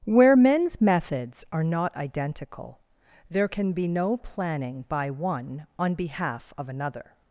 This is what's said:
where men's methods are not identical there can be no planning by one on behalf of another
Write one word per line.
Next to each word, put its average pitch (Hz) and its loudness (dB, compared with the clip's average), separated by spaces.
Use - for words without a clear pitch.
where 254 8
men's 294 6
methods 156 0
are 160 -2
not 170 -2
identical 143 -10
there 196 0
can 196 -2
be 175 -2
no 180 0
planning 135 -6
by 143 -4
one 139 -6
on 180 -2
behalf 151 -6
of 135 -10
another 135 -8